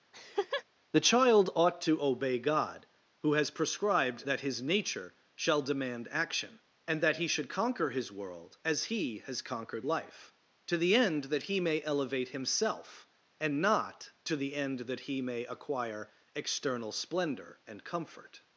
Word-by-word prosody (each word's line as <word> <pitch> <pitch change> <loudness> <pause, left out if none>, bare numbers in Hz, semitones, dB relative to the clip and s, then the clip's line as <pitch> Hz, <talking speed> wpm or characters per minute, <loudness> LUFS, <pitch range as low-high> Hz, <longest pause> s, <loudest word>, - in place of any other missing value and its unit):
The 155 - +7
child 225 +1 +7
ought 175 +1 +4
to 160 -3 +2
obey 130 -2 +1
God, 150 +5 0 0.3
who 150 -1 +3
has 150 -2 +3
prescribed 140 -7 +1
that 140 -1 0
his 135 -4 -3
nature 185 +10 -1 0.2
shall 150 -3 +2
demand 130 -4 -3
action; 165 +8 -1 0.3
and 160 -1 0
that 155 -2 +4
he 170 +1 0
should 150 -1 0
conquer 250 +2 0
his 120 -4 -4
world 90 -4 -12
as 160 +7 +1
he 120 - -3
has - - -4
conquered - - -7
life, - - -4 0.3
to 175 - +1
the 175 +6 +5
end 165 - +3
that 145 0 -2
he 195 -1 0
may 160 -3 +1
elevate 135 -4 -1
himself 145 - -1 0.3
and 150 -1 0
not 215 +3 +1
to 160 - 0
the 140 0 -4
end 135 -3 -2
that 125 0 -6
he 135 +1 -4
may 120 -2 -4
acquire 110 -8 -6 0.2
external 120 -6 -2
splendor 175 +8 -4
and - - -15
comfort. - - -9
145 Hz, 155 wpm, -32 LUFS, 125-170 Hz, 0.3 s, The